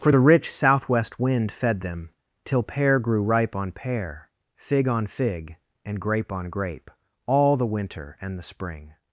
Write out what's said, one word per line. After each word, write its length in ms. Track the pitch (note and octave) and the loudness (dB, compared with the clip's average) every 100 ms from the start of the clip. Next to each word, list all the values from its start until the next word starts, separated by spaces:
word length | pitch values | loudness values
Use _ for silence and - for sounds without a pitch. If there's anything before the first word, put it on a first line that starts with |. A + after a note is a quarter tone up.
For 100 | D3+ | 6
the 120 | C#3 | 6
rich 280 | C3 E3 - | 8 6 4
southwest 680 | - C3+ C3+ - A#2+ A2 - | 2 2 2 2 0 0 -2
wind 320 | B2+ B2+ G#2+ | 0 2 0
fed 300 | - A#2+ G2+ | 0 -2 0
them, 300 | F#2 E2+ E2 _ _ _ | -4 -8 -12 _ _ _
till 180 | - C3 | -2 -2
pear 360 | A2+ C#3+ C#3 C3+ | -2 0 2 2
grew 220 | A#2 A2 | 2 0
ripe 320 | G2+ A2+ A2+ | 2 2 0
on 200 | G2 F#2+ | -2 -6
pear, 560 | - B2+ A#2+ F2 D2+ - _ _ | -6 -6 -4 -6 -10 -18 _ _
fig 320 | _ - C#3 C3 | _ -2 0 2
on 200 | A#2 G#2+ | 0 -2
fig, 500 | - B2 F2 D#2 D#2+ _ _ | -2 -2 -2 -10 -16 _ _
and 140 | - G2+ | -8 -4
grape 320 | G#2 A2 G#2+ | -2 -2 -2
on 180 | F#2+ F2 | -6 -6
grape, 400 | G2+ F#2+ D2+ - _ _ _ | -4 -6 -8 -16 _ _ _
all 320 | - C#3 C#3+ C#3 | -2 2 4 2
the 80 | |
winter 500 | A#2+ G#2+ G2 - D2 - | 0 -2 -4 -8 -12 -10
and 180 | F#2+ F#2 | -8 -8
the 20 | |
spring. 520 | - - F#2 D#2 D2+ - _ | -10 -10 -10 -10 -16 -20 _